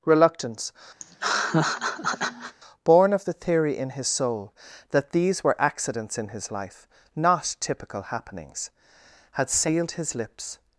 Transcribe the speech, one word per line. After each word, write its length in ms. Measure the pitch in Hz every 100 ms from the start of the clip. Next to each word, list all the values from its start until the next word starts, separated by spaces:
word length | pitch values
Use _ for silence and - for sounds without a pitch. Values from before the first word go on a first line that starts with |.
Reluctance, 680 | - 156 160 - 123 110 - _ - - - - - - - 165 - - 139 - - - - - - - - _
born 300 | - 170 196
of 120 | 202 -
the 80 |
theory 440 | - - 165 151 -
in 140 | 131
his 160 | 131 -
soul 460 | - 127 113 98 _ - - _
that 220 | 147 -
these 320 | 170 180 185
were 120 | 147 -
accidents 580 | 143 - - 117 107 -
in 120 | 104
his 200 | 107 -
life, 380 | 104 95 - _ _ _ -
not 400 | 170 175 - -
typical 420 | - 139 - 104
happenings, 680 | 95 117 - 95 71 - - _ _ _ - - _
had 180 | - 131
sealed 400 | - 160 165 165
his 240 | - 156 120
lips. 440 | 107 - - - _